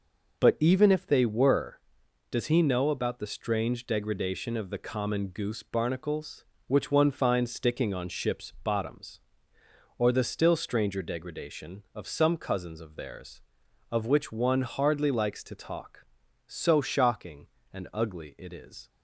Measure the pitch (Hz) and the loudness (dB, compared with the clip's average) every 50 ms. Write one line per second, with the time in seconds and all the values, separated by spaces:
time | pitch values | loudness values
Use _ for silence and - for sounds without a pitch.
0 | _ _ _ _ _ _ _ _ - 120 117 - 151 165 185 180 208 202 190 - | _ _ _ _ _ _ _ _ 4 4 6 6 4 4 6 6 6 6 6 4
1 | - - 147 131 127 113 107 113 131 139 113 85 67 62 - _ _ _ _ _ | 2 2 2 4 4 2 2 4 4 4 4 2 0 -6 -14 _ _ _ _ _
2 | _ _ _ _ _ _ - 120 - - 151 170 170 143 127 123 135 151 147 127 | _ _ _ _ _ _ -4 -4 0 2 2 4 4 4 2 2 2 0 0 -2
3 | 123 120 120 _ 104 - - - - - 113 110 113 117 123 117 - - 113 107 | -2 -6 -4 _ -8 -10 -10 -10 -4 -2 0 0 2 0 -2 -4 -4 -2 -2 -2
4 | 104 107 107 92 98 92 95 - - 127 117 113 101 90 98 92 - - - 110 | 0 -2 -2 -2 -2 -2 -2 -4 -4 -4 -4 -4 -4 -4 -8 -8 -8 -6 -4 -2
5 | 104 104 104 101 98 95 90 - 101 101 107 - - _ - 117 117 123 131 127 | -2 0 0 -2 -2 -4 -6 -6 -6 -6 -6 -8 -12 _ -4 -2 -2 -2 -4 -4
6 | - 151 151 156 156 - - - _ _ _ _ _ _ 127 143 - - 143 143 | -4 -4 -6 -4 -6 -12 -18 -20 _ _ _ _ _ _ 2 2 2 4 4 4
7 | 147 147 139 - 131 123 123 123 123 120 - - - 120 120 - 123 104 98 90 | 4 4 2 2 2 4 4 2 2 0 -4 -2 -2 -2 0 0 -2 -2 -2 -4
8 | 90 92 - - - 110 95 - - - - - - 107 104 101 90 - - - | -4 -6 -6 -4 -2 -2 -2 -4 -8 -18 -18 -6 -4 -2 -2 -2 -2 -6 -10 -14
9 | - - - _ _ _ _ _ _ _ _ _ _ _ _ _ _ _ _ - | -20 -20 -20 _ _ _ _ _ _ _ _ _ _ _ _ _ _ _ _ 2
10 | 120 123 120 127 120 - - - 160 170 170 156 - - - 113 107 101 92 98 | 2 4 4 4 0 0 0 2 4 4 4 2 0 -2 0 2 2 2 0 -4
11 | 87 85 87 85 82 90 80 78 73 73 - - 78 80 92 104 - _ _ 107 | -6 -4 -8 -8 -8 -10 -10 -10 -10 -10 -12 -12 -12 -12 -12 -14 -16 _ _ -12
12 | 98 - - - 160 160 170 160 - - 110 95 87 85 80 78 82 78 80 - | -10 -10 0 2 2 2 2 -2 -2 -4 -2 -2 -2 -8 -10 -12 -14 -14 -12 -10
13 | 71 65 60 55 - - - - - _ _ _ _ _ _ _ _ _ 120 117 | -10 -10 -10 -14 -16 -18 -20 -20 -20 _ _ _ _ _ _ _ _ _ -4 -4
14 | 110 113 139 147 - - 117 110 120 127 131 131 127 123 - - 139 147 156 143 | 0 2 0 0 0 -4 -4 -2 0 0 0 0 -2 -4 -4 -2 0 0 0 0
15 | 147 147 131 113 107 104 - - - - 104 - - - 92 80 - - _ - | 0 0 0 0 0 -2 -4 -8 -14 -14 -14 -14 -10 -10 -10 -10 -10 -14 _ -20
16 | _ _ _ _ _ _ _ _ _ _ - - - 170 160 - - - - 143 | _ _ _ _ _ _ _ _ _ _ -14 -2 2 2 2 2 2 0 0 2
17 | 127 123 117 - - 87 76 71 78 _ _ _ _ _ - 95 90 - - 104 | 2 2 2 -2 -10 -16 -16 -16 -20 _ _ _ _ _ -12 -12 -12 -8 -2 -2
18 | 117 110 92 85 78 76 69 - 87 90 87 76 64 60 - - - _ _ _ | -2 -2 -4 -10 -12 -12 -14 -14 -14 -12 -12 -14 -16 -16 -20 -20 -20 _ _ _